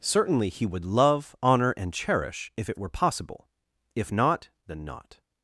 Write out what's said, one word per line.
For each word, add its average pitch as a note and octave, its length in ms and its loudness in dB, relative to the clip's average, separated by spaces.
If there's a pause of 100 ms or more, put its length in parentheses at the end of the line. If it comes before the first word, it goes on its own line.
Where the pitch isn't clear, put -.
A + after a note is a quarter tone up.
Certainly E3+ 480 2
he A2+ 160 -4
would F2+ 180 -4
love, C#3 580 2
honor B2+ 360 4
and F2+ 160 -6
cherish - 640 -4
if A2 100 -4
it G#2 100 -6
were F#2+ 120 -8
possible - 600 -4 (460)
if G#2+ 160 -2
not, B2 380 0 (160)
then D#2 200 -10
not. - 340 -14 (240)